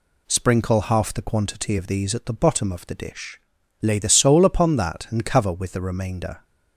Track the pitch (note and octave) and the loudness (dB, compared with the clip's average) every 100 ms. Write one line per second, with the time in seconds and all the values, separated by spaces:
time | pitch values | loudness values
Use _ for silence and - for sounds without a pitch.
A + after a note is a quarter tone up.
0 | _ _ _ - B2 A#2 - A2 - A2+ | _ _ _ -2 2 2 2 0 2 0
1 | G#2 - - A2 G#2 - - G2 F#2 G2 | 0 -6 -4 -4 -4 -6 -4 -4 -2 -4
2 | G2 A#2 - A2+ E3 - F#2+ F2+ - - | -4 -6 -6 0 0 0 -6 -6 -12 -12
3 | - - - - _ _ _ _ A2 G#2+ | -12 -14 -16 -18 _ _ _ _ -2 -2
4 | G#2 - C#3 D#3 F#3 - E3+ C#3 E2+ - | 2 4 6 6 6 4 2 2 -2 -6
5 | - A2+ G#2 C3+ G2+ F2 F#2 F#2+ F#2 F#2 | -6 -4 2 2 2 -4 -6 -4 -4 -6
6 | F#2 F#2 E2+ E2 _ _ _ | -6 -8 -10 -12 _ _ _